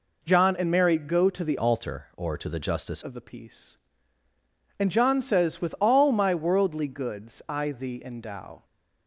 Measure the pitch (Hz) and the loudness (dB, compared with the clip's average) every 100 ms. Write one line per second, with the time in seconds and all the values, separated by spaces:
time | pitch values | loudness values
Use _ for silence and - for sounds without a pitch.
0 | _ _ - 180 190 185 175 175 180 160 | _ _ 2 4 4 2 0 2 4 2
1 | 147 175 185 185 156 143 120 117 - 69 | 2 2 2 0 -4 0 2 2 -2 -8
2 | - - 85 76 - 80 76 82 - - | -12 -6 -4 -4 -4 -4 -2 -2 -4 -8
3 | 139 123 - 117 113 - - - _ _ | -8 -12 -14 -16 -16 -20 -20 -20 _ _
4 | _ _ _ _ _ _ _ - 196 208 | _ _ _ _ _ _ _ -2 0 4
5 | 254 269 - 190 170 - 170 - 214 262 | 4 2 2 2 2 0 -6 0 4 4
6 | 285 220 196 175 160 190 190 156 143 127 | 4 4 2 0 2 2 2 0 -6 -4
7 | 127 104 113 - - 147 147 127 131 123 | -4 -6 -10 -14 -6 -4 -4 -4 -6 -8
8 | 127 120 110 101 87 78 _ _ _ _ | -10 -10 -8 -10 -12 -16 _ _ _ _